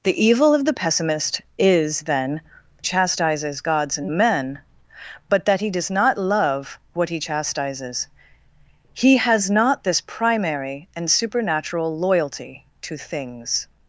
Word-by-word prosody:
The 185 Hz, -, 0 dB
evil 290 Hz, +7 st, +6 dB
of 280 Hz, -2 st, 0 dB
the 310 Hz, -, +2 dB
pessimist 160 Hz, -, -1 dB, 0.2 s
is, 155 Hz, -5 st, +3 dB
then, 145 Hz, -1 st, -2 dB, 0.4 s
chastises 160 Hz, -6 st, 0 dB
gods 150 Hz, -3 st, -1 dB
and 150 Hz, +3 st, -5 dB
men, 140 Hz, -, +1 dB, 0.7 s
but 200 Hz, -2 st, +2 dB
that 200 Hz, -1 st, +3 dB
he 215 Hz, -, -2 dB
does 180 Hz, -2 st, -3 dB
not 200 Hz, +7 st, +2 dB
love 185 Hz, -9 st, -1 dB
what 175 Hz, 0 st, -1 dB
he 165 Hz, -1 st, -5 dB
chastises 140 Hz, -5 st, -4 dB, 0.9 s
he 260 Hz, +2 st, +6 dB
has 225 Hz, -5 st, +3 dB
not 225 Hz, +7 st, +2 dB
this 180 Hz, -4 st, +1 dB
primary 160 Hz, -10 st, -2 dB
and 170 Hz, -1 st, -5 dB
supernatural 165 Hz, -7 st, 0 dB
loyalty 160 Hz, -7 st, -2 dB, 0.2 s
to 155 Hz, -, -9 dB
things. 125 Hz, -6 st, -5 dB
165 Hz, 130 wpm, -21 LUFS, 150-200 Hz, 0.9 s, evil